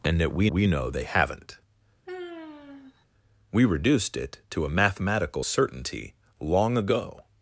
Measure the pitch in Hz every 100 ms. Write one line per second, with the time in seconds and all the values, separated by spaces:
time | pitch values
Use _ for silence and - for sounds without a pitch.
0 | 76 82 80 80 104 87 101 76 64 69
1 | - 95 71 - - - _ _ _ _
2 | - 359 349 330 320 294 285 277 269 _
3 | _ _ _ _ _ 104 123 80 80 131
4 | - 62 67 - _ - 73 82 101 98
5 | 95 110 78 67 - - 135 64 62 55
6 | 55 _ _ _ 76 90 110 123 98 120
7 | 95 - _ _